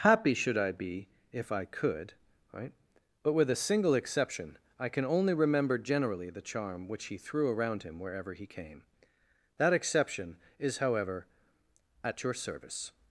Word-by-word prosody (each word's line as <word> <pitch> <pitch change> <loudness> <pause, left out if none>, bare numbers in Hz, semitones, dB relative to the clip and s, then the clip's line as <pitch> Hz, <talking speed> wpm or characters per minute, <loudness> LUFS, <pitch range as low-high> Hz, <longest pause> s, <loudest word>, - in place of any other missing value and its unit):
Happy 210 -8 +8
should 120 -1 +1
I 100 -2 +2
be 95 +2 -8 0.2
if - - -6
I - - -1
could; - - -3 0.4
right - - -10 0.5
but, 150 - +3
with 155 -4 +5
a 125 - +3
single 200 - +4
exception, 125 - -1 0.2
I 125 - -1
can 140 +2 -1
only 180 +6 +3
remember 145 -5 +4
generally 115 -9 0
the 100 - -11
charm 95 -5 -6
which 110 -1 -7
he 100 - -8
threw 150 +9 0
around 115 -2 -1
him 80 +2 -12
wherever 95 +1 -7
he 100 +3 -12
came. 80 -6 -14 0.7
That - - +6
exception 85 -4 +1 0.2
is 140 -3 -1
however 100 -8 0 0.8
at - - -4
your - - -1
service. - - -6
115 Hz, 160 wpm, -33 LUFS, 95-145 Hz, 0.8 s, Happy